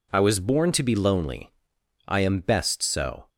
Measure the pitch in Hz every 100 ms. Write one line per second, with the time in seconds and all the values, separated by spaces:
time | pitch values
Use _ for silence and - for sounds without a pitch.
0 | _ 98 101 104 95 139 175 165 123 104
1 | 98 95 76 60 - _ _ _ _ _
2 | - 98 95 95 87 104 - - - -
3 | 65 - -